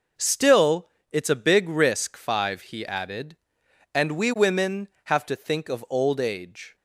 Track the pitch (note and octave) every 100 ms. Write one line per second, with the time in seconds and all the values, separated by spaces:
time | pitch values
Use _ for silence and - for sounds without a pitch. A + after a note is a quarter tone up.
0 | _ _ - - C#4 B3 D3+ E3 _ _
1 | _ D3+ - C3+ B2+ G3 F3 D#3 D3 G#2
2 | - - - A2 G2+ F#2 - A2+ G#2+ F#2+
3 | F#2 G#2 D3 E3 _ _ _ _ _ C#3+
4 | D3+ D3+ A#3 A3+ G3+ F#3 F#3+ G3 G3+ _
5 | - D3+ - C3+ - D#3 D#3 B2 A#2 B2+
6 | C#3 C3+ A#2+ G2 F2+ G2 - _